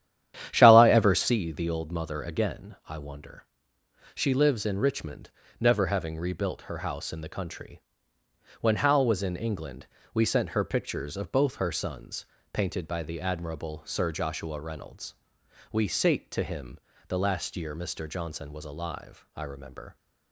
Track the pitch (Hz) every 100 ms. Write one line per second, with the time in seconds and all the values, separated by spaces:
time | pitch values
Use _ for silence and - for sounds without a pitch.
0 | _ _ _ - - - 120 113 117 110
1 | 101 92 - 117 82 80 85 80 80 85
2 | 80 76 67 80 104 64 98 110 - 80
3 | 71 71 - - _ _ _ _ _ _
4 | - - 143 131 147 117 107 98 135 -
5 | 76 57 - _ - _ 117 104 90 98
6 | 80 80 87 87 98 - - 82 87 73
7 | - 82 78 - 87 - - - _ _
8 | _ _ _ _ _ - 110 104 143 147
9 | 127 95 95 90 113 101 76 64 - _
10 | _ 113 113 127 95 110 98 127 - -
11 | 71 92 92 127 143 - 90 - 92 64
12 | 57 - - _ _ - 95 98 80 85
13 | 80 82 92 90 85 78 80 78 - -
14 | 85 82 80 78 80 76 78 78 50 -
15 | - _ _ _ _ - - 110 101 -
16 | 180 135 _ - 87 80 62 69 _ _
17 | _ 92 98 92 - 98 78 78 85 -
18 | 80 90 82 - 73 73 73 76 85 -
19 | - - _ - 76 69 67 64 60 -
20 | _ _ _